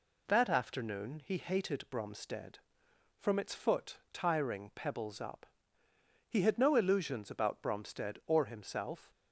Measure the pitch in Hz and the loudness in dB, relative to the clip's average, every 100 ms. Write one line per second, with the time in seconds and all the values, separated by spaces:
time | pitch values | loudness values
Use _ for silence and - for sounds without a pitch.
0 | _ _ - 208 233 143 - - 113 101 | _ _ 2 4 6 2 2 -6 -4 -4
1 | 107 151 - 190 - 190 - 147 - - | -4 -8 -4 -4 0 -2 -2 -6 -4 -6
2 | 104 104 - 110 98 - _ _ _ _ | -6 -8 -8 -8 -8 -18 _ _ _ _
3 | _ _ - 196 - - - 185 - - | _ _ 0 0 -2 -2 2 2 0 -20
4 | _ - 180 160 135 101 101 - 156 123 | _ -2 0 2 0 -4 -8 -6 -6 -4
5 | 107 104 113 - - _ _ _ _ _ | -6 -6 -10 -10 -20 _ _ _ _ _
6 | _ _ _ 220 190 220 269 285 185 196 | _ _ _ 4 4 6 6 6 4 2
7 | 160 123 104 117 107 - 131 104 104 - | 0 -6 -6 0 0 2 -2 -2 -4 -6
8 | 104 104 - 160 113 110 - 113 104 170 | -6 -6 2 2 2 -6 -6 -4 -4 -8
9 | - _ _ | -14 _ _